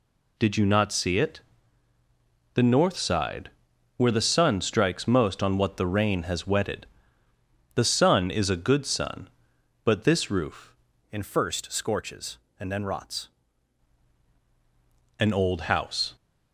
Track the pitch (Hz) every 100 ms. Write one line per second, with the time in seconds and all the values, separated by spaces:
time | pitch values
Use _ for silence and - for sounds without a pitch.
0 | _ _ _ _ 110 104 101 104 104 -
1 | 92 90 156 - _ _ _ _ _ _
2 | _ _ _ _ _ - 123 127 180 -
3 | - 85 60 50 - _ _ _ _ -
4 | 123 110 - - 165 98 - - 95 87
5 | - 127 104 - 98 98 98 - 92 98
6 | 107 92 82 87 - 101 98 - - _
7 | _ _ _ _ _ _ _ - 117 -
8 | 185 123 92 104 98 90 95 139 123 -
9 | 73 - 98 _ _ _ _ _ - 104
10 | 147 165 - 98 71 - - _ _ _
11 | _ 104 101 160 98 - - - - 101
12 | - - - - _ _ 95 98 101 85
13 | - - - _ _ _ _ _ _ _
14 | _ _ _ _ _ _ _ _ _ _
15 | _ - 107 98 92 90 - 90 - -
16 | - - _ _ _